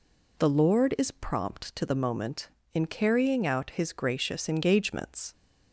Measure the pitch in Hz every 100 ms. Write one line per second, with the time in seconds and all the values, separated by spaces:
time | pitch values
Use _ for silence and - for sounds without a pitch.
0 | _ _ _ _ 156 143 156 214 262 -
1 | 269 - - 120 92 - - - 156 135
2 | 127 113 107 147 - _ _ 165 160 -
3 | 214 240 262 262 170 131 - - 165 -
4 | 131 127 - - - 160 175 208 208 -
5 | - - - _ _ _ _